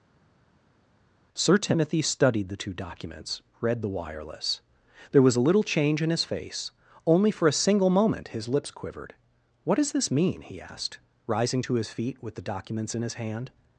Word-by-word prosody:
Sir 175 Hz, +5 st, +5 dB
Timothy 160 Hz, -4 st, +1 dB
studied 120 Hz, -9 st, +2 dB
the 100 Hz, -, -8 dB
two 100 Hz, -1 st, -7 dB
documents, -, -, -9 dB, 0.2 s
read 115 Hz, 0 st, 0 dB
the 105 Hz, -, -3 dB
wireless. 80 Hz, -4 st, -5 dB, 0.5 s
There 140 Hz, -2 st, +8 dB
was 130 Hz, -2 st, +6 dB
a 120 Hz, -, +3 dB
little 180 Hz, +11 st, +5 dB
change 155 Hz, -4 st, +1 dB
in 160 Hz, +1 st, +1 dB
his 165 Hz, -, +2 dB
face. -, -, -6 dB, 0.4 s
Only 185 Hz, +7 st, +6 dB
for 170 Hz, -4 st, +1 dB
a 150 Hz, -, +5 dB
single 190 Hz, +5 st, +4 dB
moment 200 Hz, +4 st, +2 dB
his 115 Hz, 0 st, -8 dB
lips 145 Hz, +3 st, -1 dB
quivered. -, -, -13 dB, 0.5 s
"What -, -, +1 dB
does 295 Hz, 0 st, +1 dB
this 280 Hz, -, +1 dB
mean?" 160 Hz, +7 st, +1 dB
he -, -, -14 dB
asked, -, -, -7 dB, 0.3 s
rising 120 Hz, +3 st, 0 dB
to 125 Hz, 0 st, -3 dB
his 110 Hz, -3 st, -2 dB
feet 130 Hz, +3 st, -7 dB
with 110 Hz, -3 st, -11 dB
the -, -, -10 dB
documents 110 Hz, +2 st, -6 dB
in 115 Hz, -, -3 dB
his 115 Hz, -, -5 dB
hand. 115 Hz, +2 st, -7 dB
130 Hz, 180 wpm, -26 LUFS, 110-165 Hz, 0.5 s, There